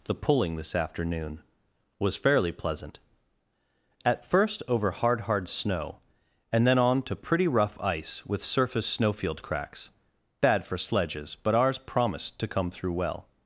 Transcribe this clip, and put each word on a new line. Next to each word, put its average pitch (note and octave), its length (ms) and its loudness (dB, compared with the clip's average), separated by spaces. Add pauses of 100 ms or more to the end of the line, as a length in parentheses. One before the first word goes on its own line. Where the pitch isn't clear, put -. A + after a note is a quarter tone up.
The - 100 -2
pulling G2+ 400 2
this D#2 180 -6
afternoon D#2+ 680 -2 (560)
was G2 180 0
fairly B2+ 340 2
pleasant; D#2+ 460 -6 (1040)
at - 220 0
first G#3 420 2
over G#2+ 220 2
hard A#2 320 0
hard G2 260 -2
snow, F2 520 -2 (520)
and A#2 140 4
then B2+ 140 4
on B2+ 240 2
to - 120 -6
pretty F3 320 0
rough A2 320 0
ice F2 460 -4
with G2+ 180 -4
surface B2 440 0
snowfield G2+ 560 -2
cracks, - 480 -8 (500)
bad A2 240 4
for F2+ 140 -6
sledges, E2 580 -2
but G#2+ 160 0
ours B2+ 240 4
promised - 640 -2
to A2 80 -2
come F2+ 240 -2
through F2+ 220 -4
well. E2 340 -4 (180)